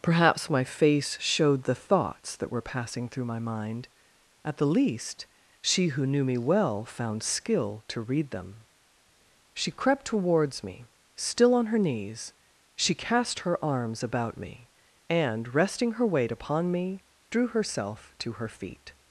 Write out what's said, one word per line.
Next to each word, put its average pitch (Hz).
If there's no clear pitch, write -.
Perhaps 170
my 131
face 147
showed 143
the 127
thoughts -
that -
were 120
passing 120
through 127
my 117
mind. 113
At 156
the 151
least, 147
she 180
who 135
knew 139
me 127
well 123
found 113
skill 110
to 120
read 135
them. 95
She -
crept 269
towards 170
me, 101
still -
on 240
her 226
knees; 113
she -
cast -
her 175
arms 123
about 120
me, -
and, 120
resting 196
her 233
weight 139
upon 160
me, 185
drew 240
herself 120
to -
her 110
feet. -